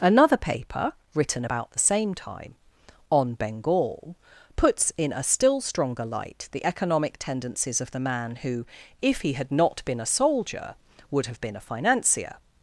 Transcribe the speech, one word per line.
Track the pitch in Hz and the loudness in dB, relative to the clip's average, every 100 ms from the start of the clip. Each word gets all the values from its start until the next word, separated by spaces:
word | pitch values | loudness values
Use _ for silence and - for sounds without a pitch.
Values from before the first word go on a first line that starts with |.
Another | 180 226 302 | 8 8 8
paper, | 247 - - - - 285 - _ | 6 0 -4 -6 -4 -4 -6 _
written | 156 143 131 | -2 0 -2
about | 120 120 - | -2 -4 -4
the | - | -2
same | - 202 214 | 2 2 0
time, | 180 - 95 - - _ _ - _ _ | -4 -10 -12 -14 -20 _ _ -20 _ _
"On | 147 123 | 2 2
Bengal," | 117 110 110 147 180 123 - - 175 _ - - | -2 -4 -2 0 2 0 -4 -14 -18 _ -20 -10
puts | - 311 - - - | 2 2 4 -2 0
in | 151 | -2
a | 127 | -2
still | 127 - 262 277 | -2 4 4 2
stronger | - - 135 120 | -2 -2 -2 -2
light | 113 110 - - - | -6 -6 -8 -14 -10
the | 139 | -4
economic | 175 - 180 156 151 - | -4 -2 0 0 0 -6
tendencies | - 131 123 110 - 117 | -6 -6 -6 -6 -4 -4
of | 127 | -4
the | 131 | -4
man | 131 123 117 120 | -4 -4 -6 -6
who, | 135 120 117 - - _ | -4 -4 -6 -16 -20 _
if | 262 262 | 0 0
he | 156 | -2
had | 131 - | -2 -2
not | 143 170 - | 2 2 2
been | - 120 | -6 -4
a | 113 | -2
soldier, | - 285 277 196 - - - _ - - | 2 2 2 -2 -8 -10 -14 _ -20 -4
would | 139 120 | -2 -2
have | 117 | -6
been | 113 101 | -8 -8
a | |
financier. | - 117 190 254 - - 85 - _ _ | -8 -2 0 2 2 -2 -4 -14 _ _